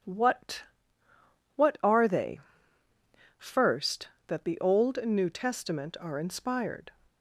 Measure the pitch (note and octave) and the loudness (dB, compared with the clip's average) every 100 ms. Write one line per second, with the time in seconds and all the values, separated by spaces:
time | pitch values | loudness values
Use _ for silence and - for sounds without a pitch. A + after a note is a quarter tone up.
0 | - F#3+ A#3+ - - - - _ _ _ | -10 0 0 0 -10 -14 -14 _ _ _
1 | _ _ _ _ _ - D4 - G3+ A3 | _ _ _ _ _ 2 2 4 4 4
2 | A3+ F3 C2+ - - _ _ _ _ _ | 4 2 -2 -8 -16 _ _ _ _ _
3 | _ _ _ _ - - A3+ B2 - - | _ _ _ _ -4 2 2 2 -4 -6
4 | - _ - D#3+ - E3 F#3 G3 B3 B3+ | -12 _ -8 -6 -4 -2 2 4 2 0
5 | A3+ G3+ F#3 - B3+ A#3+ - D#3 D3 - | -2 0 0 -2 -6 -4 -6 -6 -6 -10
6 | E3+ C#3+ F3+ - - B3+ G#3 - - _ | -8 -6 -6 -6 -6 -4 -4 -8 -14 _
7 | _ _ | _ _